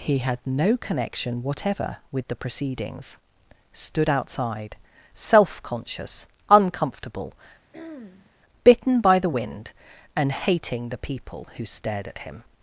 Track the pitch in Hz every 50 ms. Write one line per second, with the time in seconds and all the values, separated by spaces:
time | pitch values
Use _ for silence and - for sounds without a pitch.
0 | - - 143 131 123 131 123 - _ 131 131 135 156 196 247 247 - - 185 139
1 | 113 113 - - - 123 120 120 120 135 143 - - 202 202 - - - - -
2 | _ _ - 135 127 - 120 _ - 127 - - 143 135 131 - 110 104 98 101
3 | - - - _ _ _ _ _ _ _ - _ _ _ - - - - - 156
4 | 156 156 143 135 - - - - 127 117 110 110 107 107 - - - _ _ -
5 | - _ - - - - - 214 196 - - - - - - 117 - - - -
6 | - - - - - _ _ _ _ - 208 208 202 180 - - 160 135 - -
7 | - 120 - 95 - - - - - - - _ _ _ - - 330 330 311 269
8 | 226 190 180 190 _ _ _ _ _ _ _ _ _ 254 240 - - 262 254 240
9 | 220 190 185 190 180 175 143 120 113 - 71 101 117 - - - - - - -
10 | - _ _ - 143 139 135 - - - 180 170 - - - 117 120 120 123 -
11 | - - 139 123 - - - 71 - - - - 117 - - - - 110 104 101
12 | 98 - - - - - 69 117 - _ _ _